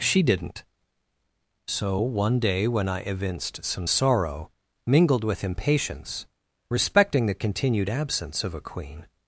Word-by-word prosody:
She 190 -1 +4
didn't 95 - -1 1.1
so 95 -1 -1
one 110 +1 +1
day 105 -2 +1
when 110 -5 0
I 95 -1 -2
evinced 95 -4 -5
some 90 -3 -3
sorrow, 85 - +2 0.4
mingled 135 -3 +5
with 110 -2 -2
impatience, 100 +11 -2 0.4
respecting 140 - +4
the 100 - 0
continued 105 0 -1
absence 115 - -2
of 95 - -5
a 80 - -8
Queen. 75 0 -12
100 Hz, 130 wpm, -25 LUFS, 95-125 Hz, 1.1 s, mingled